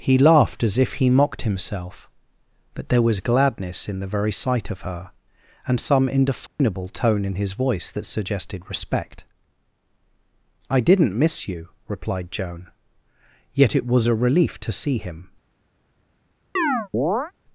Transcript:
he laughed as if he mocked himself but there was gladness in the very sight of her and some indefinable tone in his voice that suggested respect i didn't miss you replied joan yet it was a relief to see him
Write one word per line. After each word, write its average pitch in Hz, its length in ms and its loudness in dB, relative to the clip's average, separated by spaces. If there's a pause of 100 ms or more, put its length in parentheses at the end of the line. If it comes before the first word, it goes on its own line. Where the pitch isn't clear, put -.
he 131 140 4
laughed 143 460 4
as 107 160 0
if 127 140 0
he 127 180 2
mocked 135 320 2
himself 95 640 -4 (640)
but - 160 -10
there 123 140 4
was 113 160 2
gladness 120 720 -2
in 95 100 -4
the 95 80 -6
very 104 240 -2
sight 123 400 -2
of 92 120 -6
her 90 280 -8 (560)
and 123 140 2
some 135 280 2
indefinable 127 760 0
tone 104 380 0
in 95 100 -4
his 95 200 -2
voice 117 360 -2
that - 160 -4
suggested 98 640 -4
respect - 560 -4 (1400)
i 131 120 4
didn't 123 380 4
miss - 300 0
you 85 220 -8 (180)
replied 92 420 -6
joan 87 400 -8 (840)
yet 135 200 4
it 127 120 0
was 120 200 2
a 117 80 2
relief 123 460 0
to - 100 -6
see 131 280 -2
him 87 320 -12 (2250)